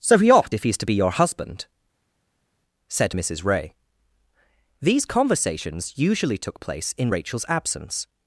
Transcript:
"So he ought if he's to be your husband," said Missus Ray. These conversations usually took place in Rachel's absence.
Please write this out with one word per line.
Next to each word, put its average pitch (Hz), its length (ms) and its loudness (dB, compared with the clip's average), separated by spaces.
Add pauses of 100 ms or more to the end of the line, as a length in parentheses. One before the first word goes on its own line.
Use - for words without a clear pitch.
"So - 160 6
he 220 140 6
ought 208 240 6
if 107 100 -2
he's 110 140 2
to - 80 -4
be 107 80 0
your 95 180 4
husband," - 540 -2 (1200)
said - 260 -2
Missus 87 300 -6
Ray. 95 320 -2 (1040)
These 233 240 2
conversations 175 920 -2
usually 147 420 0
took - 220 -10
place - 360 -8
in 123 140 0
Rachel's 101 400 -4
absence. - 580 -6 (200)